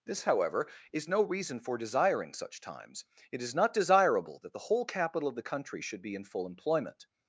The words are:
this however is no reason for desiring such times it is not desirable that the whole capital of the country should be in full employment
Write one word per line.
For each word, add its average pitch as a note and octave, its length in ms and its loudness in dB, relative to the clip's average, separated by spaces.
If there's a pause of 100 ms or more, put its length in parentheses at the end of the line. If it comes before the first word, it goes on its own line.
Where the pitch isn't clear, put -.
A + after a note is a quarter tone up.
this - 180 -6
however A2 440 2 (240)
is D3+ 160 -4
no G3 140 2
reason F3+ 380 -2
for A#2+ 180 -4
desiring A#2 560 2
such - 280 -10
times A#1+ 440 -14 (260)
it B2+ 100 -8
is A#2+ 120 -8
not F#3 200 2
desirable D3+ 680 4
that E2+ 100 -14
the G2+ 60 -10
whole A#3 260 0
capital E3 440 -2
of A#2+ 80 -6
the A#2 60 -6
country C#3 400 -6
should F#2+ 200 -8
be G2+ 140 -6
in G2 80 -8
full F#2 220 -4
employment G2 600 -2 (220)